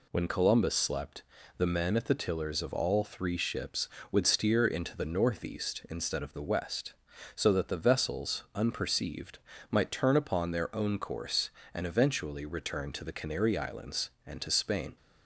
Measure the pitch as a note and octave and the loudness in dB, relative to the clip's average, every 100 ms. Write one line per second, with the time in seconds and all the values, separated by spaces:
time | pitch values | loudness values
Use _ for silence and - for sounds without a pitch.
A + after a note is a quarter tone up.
0 | _ F2 F2 - F#2 A#2 E2 - - C#2+ | _ -2 0 4 6 6 4 0 -2 -2
1 | C#2+ - _ - - - F2+ F2 F2 A2 | -4 -12 _ -20 -20 -2 0 2 2 0
2 | - - - E2 D#2 D#2+ D#2+ - E2+ G#2 | 2 0 0 -2 -2 -4 -4 -2 2 0
3 | - - F#2 F2 - - C2 - - - | -2 -4 -4 -2 -4 -4 -6 -6 -8 -10
4 | - G2+ F#2 - G#2+ A#2 A#2+ F2 F2 - | 0 2 2 2 2 4 4 0 -6 -4
5 | D#2 E2+ B2 G#2 - G#1+ - - - E2 | -2 2 2 0 -8 -8 -8 -8 -8 -6
6 | - D2+ D2 D2 D2 G#2 - - - - | -4 -4 -6 -8 -2 -2 -2 -10 -10 -18
7 | _ - - - A2 F#2+ - F2 G#2+ B2+ | _ -20 -16 2 4 4 2 2 4 4
8 | - C2+ - - - G2 A#2 - F#2+ - | 2 -4 -4 -6 -6 0 0 0 -2 0
9 | F2+ - - - - - - G#2+ - - | -2 -6 -10 -16 -20 -20 0 2 2 2
10 | C3 D3 C#3+ F2+ E2+ E2+ E2+ G#2+ G#2 G2+ | 4 4 4 0 0 0 -2 0 0 0
11 | - A#1 - - - - - - F2 F2 | -2 -6 -2 -2 -2 -10 -10 -4 0 4
12 | C#3+ C#3 D2+ C#2+ D2 E2 - D2+ C#2+ - | 4 2 -4 -6 -4 -6 -4 -4 -4 -6
13 | D#2+ - D#2 D#2 A2 F2 C#2 - C#2 - | -8 -6 -4 2 2 2 -2 -8 -8 -6
14 | - _ - - D3+ - - G2 C#2+ - | -6 _ -14 -10 -2 -2 0 -4 -4 -12
15 | _ _ | _ _